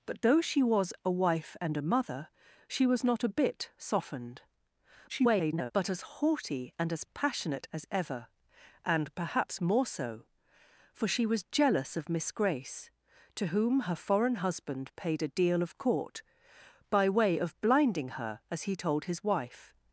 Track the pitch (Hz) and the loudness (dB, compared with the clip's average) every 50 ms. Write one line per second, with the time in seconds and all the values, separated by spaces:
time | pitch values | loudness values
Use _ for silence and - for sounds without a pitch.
0 | _ - - - - 226 285 330 330 - - 294 262 233 226 202 190 185 - _ | _ -8 -6 2 4 6 6 6 4 2 2 2 4 4 4 2 2 0 -6 _
1 | _ 185 180 180 185 175 165 160 - - - - 180 156 151 151 139 160 220 262 | _ -2 0 2 4 2 2 2 -2 -8 -10 -6 -4 -2 -2 0 0 2 2 0
2 | 247 - 127 135 156 - _ _ _ - - _ _ _ - - 262 247 254 233 | 0 -2 -8 -10 -10 -14 _ _ _ -20 -20 _ _ _ 0 2 4 4 4 4
3 | - 247 240 220 - 220 - - 285 - - _ - - _ _ - - 226 185 | 2 0 2 2 0 0 2 2 2 2 0 _ -12 -12 _ _ -4 0 0 0
4 | - - 156 127 120 120 123 - _ _ _ _ _ _ _ _ _ _ - - | 0 -2 -8 -8 -8 -10 -12 -16 _ _ _ _ _ _ _ _ _ _ -20 -20
5 | - - - - 254 240 - 190 165 156 156 165 220 240 - 202 180 - 185 180 | -16 -12 -2 2 4 4 4 4 2 2 0 0 -4 0 0 0 0 0 -4 -6
6 | - - - - 285 311 320 - - - 151 127 127 - _ - 165 160 170 - | -6 -14 -6 0 0 0 0 0 -2 -4 -4 -4 -4 -8 _ -4 -2 -2 -2 -6
7 | - _ _ - - 285 - - - 165 139 135 - - - 156 - _ - 196 | -8 _ _ -2 -2 -2 -2 -2 -2 -2 -4 -4 -6 -8 -10 -10 -8 _ -4 -4
8 | 165 - 135 120 113 _ _ _ _ _ _ _ - - _ _ _ - 165 160 | -2 -4 -6 -8 -8 _ _ _ _ _ _ _ -20 -20 _ _ _ 0 2 2
9 | 151 139 _ - 175 160 - 254 - - - - 180 170 202 247 262 - - - | 0 -2 _ -6 -6 0 0 0 0 0 -4 -2 0 2 2 2 0 0 -4 -6
10 | 135 117 113 117 - _ _ _ _ _ _ _ _ _ _ _ _ _ _ - | -6 -6 -6 -10 -14 _ _ _ _ _ _ _ _ _ _ _ _ _ _ -4
11 | 226 202 - - 233 214 226 208 - _ - - 294 277 202 135 139 - - 165 | -2 -2 0 0 0 0 0 -2 -4 _ 0 2 4 4 4 2 0 -2 -6 -6
12 | 151 - 170 165 - - - - 208 196 156 123 131 - - - - - _ _ | -4 -2 -2 -2 -2 -6 -2 0 0 0 0 -2 -6 -12 -16 -16 -16 -18 _ _
13 | _ _ _ - - _ _ - 208 165 156 208 220 240 262 277 226 175 170 - | _ _ _ -20 -20 _ _ -4 -4 0 2 2 2 2 2 2 2 0 -4 -4
14 | - - 202 202 233 254 247 190 170 185 170 - _ - 135 131 135 - _ - | 0 0 2 2 2 0 0 0 -2 -2 -2 -4 _ -8 -6 -6 -8 -10 _ -8
15 | - 170 160 151 160 139 _ - 180 175 175 175 175 165 - _ - 254 196 147 | -4 -4 -2 -2 -4 -4 _ 2 2 4 4 2 0 -2 -6 _ 0 0 0 0
16 | - - _ - _ _ _ _ _ _ - - - - _ _ _ _ - 202 | -2 -6 _ -16 _ _ _ _ _ _ -20 -20 -20 -20 _ _ _ _ 2 2
17 | 196 196 190 226 226 196 170 - - 165 - _ - 220 254 294 302 247 185 - | 2 4 4 4 4 4 2 0 -2 -4 -6 _ 2 4 4 6 4 4 2 0
18 | 131 127 - - 120 110 107 107 _ _ 165 160 - 202 196 180 - 170 147 151 | -4 -4 -6 -6 -6 -6 -6 -8 _ _ -8 -6 -4 -6 -6 -2 -2 0 0 0
19 | - - 175 - - 208 202 156 123 120 - - - - _ _ _ _ | -2 -4 -8 -4 -2 -2 -2 -2 -2 -6 -14 -20 -20 -20 _ _ _ _